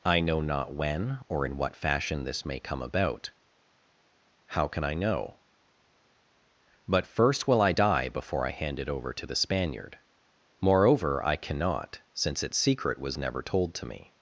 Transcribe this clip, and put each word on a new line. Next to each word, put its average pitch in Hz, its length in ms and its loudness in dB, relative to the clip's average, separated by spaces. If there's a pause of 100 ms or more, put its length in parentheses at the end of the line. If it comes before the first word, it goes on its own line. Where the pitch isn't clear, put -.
I 87 160 4
know 82 220 2
not 73 320 -2
when 78 460 -2 (100)
or 71 160 0
in 67 140 -4
what 67 180 -2
fashion 73 480 -2
this 65 220 -6
may 69 120 -6
come 69 240 -6
about; 76 500 -2 (1160)
how 76 200 0
can - 160 -4
I 73 100 -2
know? 85 440 -2 (1500)
But 92 200 2
first - 420 2
will 120 140 6
I 98 100 6
die 85 400 2
before 65 380 -4
I 67 60 -2
hand 71 280 -4
it 69 100 -4
over 64 240 -4
to - 140 -10
the - 80 -8
Spaniard. 82 600 -2 (640)
Moreover, 95 640 6
I 73 100 2
cannot, 78 680 -4 (120)
since - 320 -2
its - 120 -6
secret - 420 0
was 67 180 -6
never 65 260 -4
told 90 320 -2
to - 100 -10
me." - 260 -12 (100)